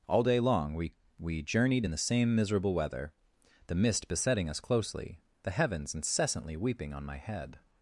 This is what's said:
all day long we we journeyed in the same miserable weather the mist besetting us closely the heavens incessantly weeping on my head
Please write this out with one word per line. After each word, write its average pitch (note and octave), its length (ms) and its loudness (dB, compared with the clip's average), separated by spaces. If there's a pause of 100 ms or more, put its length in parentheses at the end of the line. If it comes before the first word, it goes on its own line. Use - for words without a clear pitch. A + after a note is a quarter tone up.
all A2 160 4
day B2 160 4
long F#2+ 340 2
we D#2+ 220 -4 (240)
we E2 240 -4
journeyed A#2+ 420 2
in F2+ 80 -2
the D#2+ 80 -4
same A#2 380 2
miserable G2+ 400 2
weather D2 380 -4 (520)
the F2 80 -4
mist G2+ 340 2
besetting F#2+ 400 0
us D2+ 120 -6
closely - 640 -2 (200)
the F#2 100 -4
heavens F2+ 440 -2
incessantly D#2+ 600 -2
weeping D#2+ 380 -4
on C#2+ 100 -8
my C#2 140 -8
head E2+ 400 -10 (240)